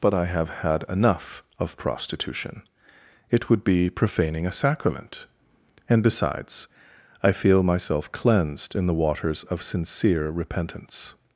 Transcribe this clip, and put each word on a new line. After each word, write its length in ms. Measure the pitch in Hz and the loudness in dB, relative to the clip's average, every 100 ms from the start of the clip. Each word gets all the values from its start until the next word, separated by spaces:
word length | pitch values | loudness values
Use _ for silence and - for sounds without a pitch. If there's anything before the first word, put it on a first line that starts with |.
But 140 | 104 | 2
I 100 | 95 | 2
have 240 | 87 87 80 | 0 0 -2
had 340 | - 80 78 - | -2 -2 -2 -2
enough 540 | 92 113 90 - - _ _ | 2 2 2 -6 -18 _ _
of 180 | 85 - | -6 -4
prostitution; 840 | - 57 - - - - - - _ _ _ _ _ _ _ | -6 -4 -8 -8 -6 -8 -10 -12 _ _ _ _ _ _ _
it 220 | 120 - | 0 4
would 120 | 110 | 2
be 240 | 98 90 87 | 4 4 2
profaning 560 | - 107 - 80 80 87 | 0 0 2 0 0 -4
a 40 | |
sacrament; 760 | - 143 151 - 69 - - - _ _ _ _ _ - | 0 0 0 -2 -4 -12 -18 -20 _ _ _ _ _ 2
and 140 | 117 | 4
besides, 680 | 110 - 71 - - - - _ - - _ _ | 4 2 -2 -4 -8 -12 -12 _ -20 -20 _ _
I 100 | 98 | 0
feel 300 | 95 98 95 | 4 4 6
myself 500 | 90 87 - 76 - | 4 0 0 -4 -4
cleansed 640 | - 123 107 78 73 - | 0 2 4 2 -4 -6
in 120 | 101 90 | -2 0
the 100 | 82 | 2
waters 460 | 78 76 82 78 | 0 0 -2 -4
of 180 | - 87 | -4 -6
sincere 720 | - 95 82 - 110 82 76 | -2 -4 -2 0 2 2 0
repentance. 840 | 82 82 - 85 - - - - - _ | -4 -4 -4 -4 -8 -8 -8 -8 -14 _